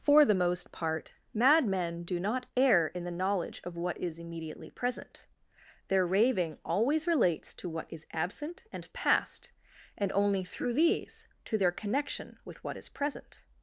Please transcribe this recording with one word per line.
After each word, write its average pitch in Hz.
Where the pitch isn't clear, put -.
For 294
the 214
most 175
part, 160
madmen 196
do 175
not 226
err 214
in 175
the 175
knowledge 190
of 170
what 175
is 170
immediately 165
present; -
their 190
raving 185
always 240
relates 247
to -
what 160
is -
absent 196
and 175
past, -
and 196
only 202
through 247
these 269
to 226
their 185
connection -
with -
what 143
is -
present. -